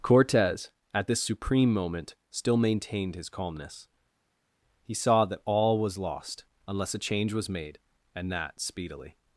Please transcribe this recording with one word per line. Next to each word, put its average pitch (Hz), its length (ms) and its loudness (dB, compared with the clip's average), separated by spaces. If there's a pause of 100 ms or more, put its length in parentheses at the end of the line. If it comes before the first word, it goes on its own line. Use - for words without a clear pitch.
Cortez, 120 680 4 (240)
at 101 140 -2
this 117 160 -2
supreme 127 500 2
moment, 85 420 -4 (160)
still 120 260 0
maintained 104 600 0
his 87 120 -12
calmness. 82 600 -10 (920)
He 110 100 -12
saw 113 320 6
that 92 200 -6
all 107 360 4
was 98 160 -2
lost, 85 480 -8 (240)
unless 98 240 -4
a 107 60 -6
change 104 340 -2
was 107 160 -4
made, 80 300 -8 (360)
and 90 160 -6
that 80 300 -6
speedily. 78 560 -10 (200)